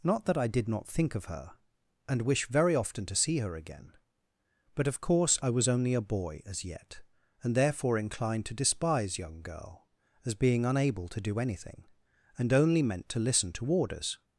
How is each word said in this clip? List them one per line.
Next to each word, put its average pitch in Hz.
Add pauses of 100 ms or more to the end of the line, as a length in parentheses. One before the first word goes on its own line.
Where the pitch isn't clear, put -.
Not 208
that 175
I 127
did 113
not 110
think 160
of 101
her, 73 (520)
and 123
wish -
very 160
often 107
to 98
see 160
her 98
again; 76 (800)
but 135
of 139
course 170
I 131
was 120
only 123
a 120
boy 92
as 92
yet, - (400)
and 120
therefore 131
inclined 110
to -
despise 135
young 80
girl, 82 (360)
as 113
being 120
unable 127
to -
do 101
anything, - (540)
and 123
only 160
meant 95
to 117
listen 110
to 117
orders. 139 (180)